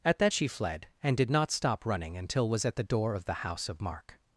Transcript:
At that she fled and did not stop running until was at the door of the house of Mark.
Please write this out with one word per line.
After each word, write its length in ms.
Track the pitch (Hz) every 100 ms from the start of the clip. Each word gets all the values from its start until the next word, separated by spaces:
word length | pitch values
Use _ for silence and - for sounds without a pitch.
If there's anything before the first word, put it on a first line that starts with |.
At 160 | 165 170
that 140 | 208
she 160 | - 143
fled 400 | - 92 80 - _
and 140 | 143 127
did 120 | 123
not 220 | 151 156
stop 340 | - 135 107 113
running 300 | 95 82 90
until 320 | 90 135 113
was 160 | 113
at 120 | 123 -
the 80 |
door 300 | 104 113 110
of 120 | 104 87
the 180 | 87
house 260 | - 85 -
of 140 | 87
Mark. 380 | 95 80 - - _